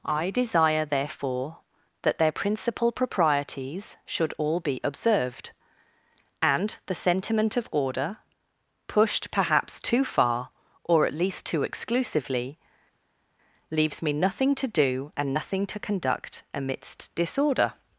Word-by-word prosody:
I 160 +5 -1
desire, 165 -10 +3
therefore, 140 0 -3 0.4
that - - +1
their 160 -1 +4
principal 220 +6 0
proprieties 155 - -1
should 160 -2 -1
all 155 +3 0
be 140 -6 -2
observed; 145 - 0 0.9
and 160 +8 +2
the 185 - -2
sentiment 210 +6 +2
of 245 - -1
order, 140 +7 -1 0.7
pushed 215 0 +2
perhaps - - +2
too 245 +3 +3
far 120 - +1 0.3
or 165 -3 +4
at - - -3
least 180 +4 0
too 155 -4 0
exclusively, 145 - 0 1.1
leaves 155 0 +1
me 155 -2 +1
nothing 195 - +1
to 265 - -1
do 140 - +1
and 140 0 -1
nothing 190 +7 -2
to 210 - -5
conduct 190 -12 -2
amidst 135 -1 -3
disorder. 270 - +2
160 Hz, 120 wpm, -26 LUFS, 145-210 Hz, 1.1 s, their